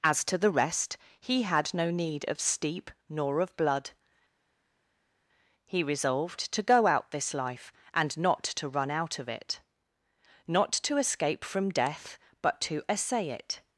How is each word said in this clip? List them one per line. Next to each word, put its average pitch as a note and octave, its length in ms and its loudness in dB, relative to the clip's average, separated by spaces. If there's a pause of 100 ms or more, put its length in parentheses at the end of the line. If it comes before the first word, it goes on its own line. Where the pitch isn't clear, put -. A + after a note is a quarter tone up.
As D3+ 220 4
to F#3 120 0
the G3 120 4
rest, D3+ 480 0 (220)
he B3+ 240 0
had E3 300 2
no E3+ 180 0
need D#3+ 360 -2
of D3 120 -4
steep - 500 -2 (180)
nor D3 320 0
of F3+ 160 -2
blood: C#3 360 0 (1700)
he F3+ 160 -2
resolved C#3+ 680 -2
to G#3+ 100 -2
go A#3+ 240 6
out D#3 240 2
this - 240 -4
life B2+ 380 -6 (200)
and D#3 240 0
not E3+ 280 2
to - 240 -6
run C#3 220 -2
out D#3+ 280 -4
of B2 100 -8
it; - 320 -8 (880)
not E3+ 260 2
to - 240 -2
escape - 480 0
from G3 260 -2
death, D3 480 -2 (220)
but - 220 0
to D3+ 260 -4
essay G#3 420 -2
it. - 300 -8 (180)